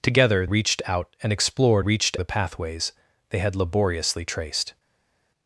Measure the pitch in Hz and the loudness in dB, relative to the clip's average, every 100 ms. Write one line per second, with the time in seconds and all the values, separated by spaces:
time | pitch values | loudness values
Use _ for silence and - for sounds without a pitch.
0 | - 127 123 98 90 104 104 - - 90 | 4 4 4 4 2 0 0 -4 -2 -4
1 | - _ 113 101 - - 127 104 95 107 | -4 _ -4 0 -2 2 4 4 2 0
2 | - - 90 110 90 - 82 82 - _ | 0 -4 -4 -2 -2 -4 -8 -6 -8 _
3 | _ _ _ 104 101 95 90 104 98 82 | _ _ _ -2 -2 0 0 2 0 0
4 | 80 - 82 - 78 - - _ _ _ | -4 -4 -6 -6 -6 -6 -8 _ _ _
5 | _ _ _ _ | _ _ _ _